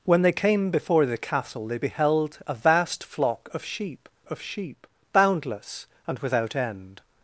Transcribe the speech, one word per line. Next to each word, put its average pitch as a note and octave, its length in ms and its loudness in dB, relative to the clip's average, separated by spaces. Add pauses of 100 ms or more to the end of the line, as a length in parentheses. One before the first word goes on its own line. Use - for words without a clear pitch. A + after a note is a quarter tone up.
When F3 200 4
they F3+ 80 6
came G3 400 0
before E3 340 2
the A#2+ 120 -2
castle B2+ 500 -6
they A#2 100 -4
beheld D3+ 720 0
a C3+ 80 -6
vast D#3+ 480 2
flock - 500 -4
of - 100 -8
sheep - 460 -10 (200)
of - 100 -8
sheep, - 480 -12 (240)
boundless F#3+ 760 2 (200)
and D#3 120 -4
without A#2+ 360 0
end. G2 460 -6 (220)